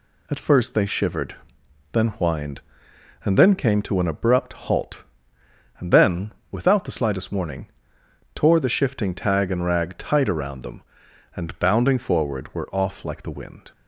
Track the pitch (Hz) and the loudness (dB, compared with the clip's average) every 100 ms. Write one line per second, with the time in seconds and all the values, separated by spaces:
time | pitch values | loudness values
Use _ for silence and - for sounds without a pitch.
0 | _ _ _ 147 - 139 113 110 101 - | _ _ _ -6 2 2 4 0 0 0
1 | 92 85 71 - - _ _ _ _ 113 | -2 -2 -6 -8 -20 _ _ _ _ 0
2 | 113 - 87 80 73 67 _ _ _ - | 0 0 0 0 -4 -8 _ _ _ -20
3 | - _ 104 98 190 190 120 104 - 95 | -20 _ 0 4 4 4 2 0 0 0
4 | 87 - 113 127 - - - 87 - - | 0 0 2 2 0 -18 -2 -2 -2 -16
5 | - _ _ _ _ _ _ _ 90 135 | -18 _ _ _ _ _ _ _ 4 6
6 | 127 87 104 - _ 90 180 202 - - | 6 2 -6 -12 _ -2 0 0 -2 -2
7 | 117 95 - 98 82 67 - _ _ _ | -2 -2 -4 -4 -4 -8 -12 _ _ _
8 | _ _ _ - 151 165 131 - 131 - | _ _ _ 0 2 4 0 0 -2 -2
9 | 98 87 104 98 95 90 87 87 85 - | -4 -2 0 0 0 -2 0 0 -2 -8
10 | - 147 123 80 69 67 62 57 _ _ | -2 0 0 -2 -4 -8 -12 -14 _ _
11 | - - _ - 82 - 90 107 123 131 | -20 -20 _ -8 -8 0 2 2 2 0
12 | - 85 73 67 73 87 - 98 95 - | 0 0 0 -4 -6 -8 -4 -2 -2 -4
13 | - 71 82 76 50 - - _ | -8 -8 -8 -8 -12 -16 -20 _